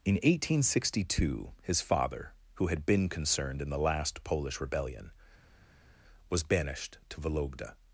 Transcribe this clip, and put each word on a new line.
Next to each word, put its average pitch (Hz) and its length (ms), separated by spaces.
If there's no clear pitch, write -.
In 98 200
eighteen 151 400
sixty - 540
two 65 340
his - 180
father, - 540
who 92 120
had 78 200
been 98 200
concerned 69 540
in 71 80
the 71 80
last 76 460
Polish 71 360
rebellion, 67 520
was 82 140
banished 76 540
to - 100
Vologda. 76 540